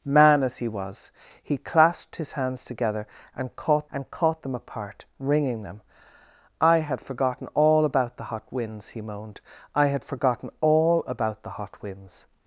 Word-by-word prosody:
Man 150 0 +8
as 130 -1 -1
he 120 - -2
was 100 -3 -7 0.3
he 145 - -1
clasped 160 +4 +3
his 160 -3 -4
hands 130 -2 -2
together 110 -3 -2 0.3
and 130 -1 -6
caught 150 -1 +1
and 140 -1 -7
caught 160 -1 0
them 130 -2 -4
apart, 105 -4 -9
wringing 135 -5 0
them. 100 +1 -12 0.8
"I 165 +1 +7
had 150 -5 -3
forgotten 130 -1 -3
all 155 +1 +6
about 130 -4 0
the - - -9
hot 110 -2 -7
winds!" 110 -4 -5
he 115 - -8
moaned. 105 0 -10 0.3
"I 145 0 +5
had 140 -1 -2
forgotten 130 -3 -1
all 160 +2 +5
about 110 -3 -3
the - - -10
hot 100 -1 -10
winds!" 95 -2 -10
130 Hz, 170 wpm, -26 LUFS, 110-150 Hz, 0.8 s, Man